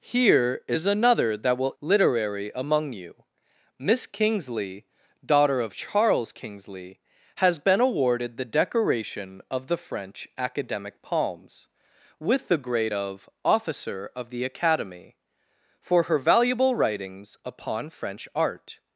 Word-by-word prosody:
"Here 200 - +4
is 165 +4 -1
another 205 - +4
that 125 +3 +1
will 135 +1 -1
literary 115 - +2
among 150 +2 0
you: 90 -6 -13 0.5
"'Miss 220 - +2
Kingsley, 130 - -2 0.4
daughter 145 -4 +4
of 110 -3 -6
Charles 205 - +1
Kingsley, 95 -2 -12 0.4
has 180 -3 +3
been 190 +7 +4
awarded 125 - +1
the 130 - -4
decoration 110 - -1
of 130 0 -4
the 170 - 0
French 100 0 -9
academic 125 -6 -5
palms, - - -4 0.5
with 235 - 0
the 175 - +3
grade 120 -5 -1
of 100 -1 -5 0.2
"officer 95 0 0
of 125 -1 -8
the 125 0 -4
academy," 130 - -2 0.6
for 175 -1 +3
her 160 -2 +2
valuable 250 - +4
writings 100 - -3
upon - - -6
French - - -8
art.' - - -3
125 Hz, 125 wpm, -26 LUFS, -, 0.6 s, Here